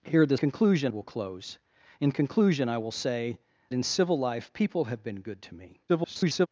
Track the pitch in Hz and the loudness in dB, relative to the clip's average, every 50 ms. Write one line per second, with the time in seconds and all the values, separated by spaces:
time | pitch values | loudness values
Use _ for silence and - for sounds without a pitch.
0 | _ - 147 160 156 139 139 123 - 147 - - 226 208 190 151 139 127 107 107 | _ 2 4 4 6 6 4 2 2 -2 2 4 4 4 4 4 2 -2 -4 -4
1 | 101 - - 117 101 95 92 92 98 - - _ _ _ _ _ _ _ - _ | -12 -8 -8 -6 -6 -6 -8 -12 -14 -16 -18 _ _ _ _ _ _ _ -8 _
2 | 147 143 135 - 147 131 - 226 208 196 160 139 135 117 117 117 110 113 107 - | 0 0 2 2 -2 0 2 4 4 4 4 2 0 -2 -2 -4 -4 -6 -8 -6
3 | - 135 123 117 117 120 117 - _ _ _ _ _ _ 127 127 120 - - - | -4 -4 -4 -2 -4 -6 -6 -8 _ _ _ _ _ _ -4 -4 -2 -2 0 0
4 | 180 175 175 135 131 123 117 120 - - _ - 214 196 - 175 147 110 123 113 | 2 2 2 0 0 -2 -4 -6 -10 -12 _ -2 -2 0 0 -2 -2 -2 -4 -8
5 | 107 117 101 98 95 110 101 92 - - 87 85 92 87 - _ _ _ 175 160 | -8 -12 -12 -10 -10 -12 -14 -14 -16 -18 -18 -18 -18 -20 -20 _ _ _ 0 0
6 | 170 - - - 190 160 - - 180 - | 0 -6 -2 -2 -2 0 2 0 0 0